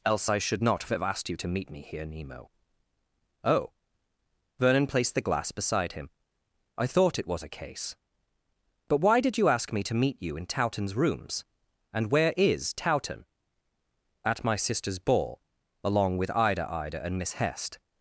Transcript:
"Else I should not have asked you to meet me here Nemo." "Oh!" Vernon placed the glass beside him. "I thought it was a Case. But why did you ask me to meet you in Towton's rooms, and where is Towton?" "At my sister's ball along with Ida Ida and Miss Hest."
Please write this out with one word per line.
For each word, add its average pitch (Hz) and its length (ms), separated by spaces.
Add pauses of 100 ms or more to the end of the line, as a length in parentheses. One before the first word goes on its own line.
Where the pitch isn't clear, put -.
"Else 110 260
I 104 100
should 101 240
not 110 220
have 92 180
asked 95 260
you 87 100
to - 100
meet 90 240
me 73 100
here 80 240
Nemo." 78 460 (920)
"Oh!" 127 300 (880)
Vernon 131 260
placed 127 300
the 131 100
glass 78 260
beside 98 420
him. 71 180 (680)
"I 120 80
thought 180 320
it - 80
was 85 160
a 80 80
Case. - 460 (920)
But 147 120
why 214 200
did 240 180
you 196 100
ask 120 240
me 104 80
to 113 140
meet 131 260
you 78 160
in 87 80
Towton's 107 500
rooms, 107 500 (460)
and 110 200
where 156 260
is 104 380
Towton?" 139 500 (960)
"At 113 200
my 113 120
sister's 101 440
ball 80 420 (420)
along 101 360
with 92 100
Ida 101 400
Ida 78 340
and 92 140
Miss 90 160
Hest." - 460 (220)